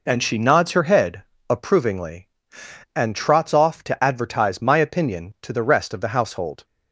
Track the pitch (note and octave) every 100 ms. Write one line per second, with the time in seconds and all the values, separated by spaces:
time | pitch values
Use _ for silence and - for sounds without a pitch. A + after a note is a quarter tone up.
0 | - B2 - A2+ A#2 D#3+ F3 F#3 D#3 G3
1 | F2+ F#2+ _ _ _ B2 - F#3+ A#2+ F#2+
2 | E2 E2+ _ _ _ - - - _ -
3 | A#2 G#2+ - D3+ D#3+ D3+ D#3+ - - -
4 | C3+ A#2+ A#2 B2 G#2+ F#2 A#2+ D#3 D3+ F3+
5 | D3 F2 F2 - - A#2 A#2 B2+ - G2+
6 | G#2+ B2+ A2+ - E2+ C#2+ _ _ _